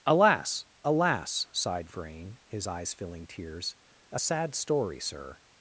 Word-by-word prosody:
"Alas! 200 +7 +6 0.2
alas!" 155 - +2
sighed 85 -2 -1
Vrain, 85 +5 -12
his 105 -3 -6
eyes 85 -1 -4
filling 85 -4 -12
tears, 85 -1 -7 0.4
"a - - -3
sad 160 -3 0
story, 150 -1 0
sir." - - -7
95 Hz, 130 wpm, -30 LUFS, -, 0.4 s, Alas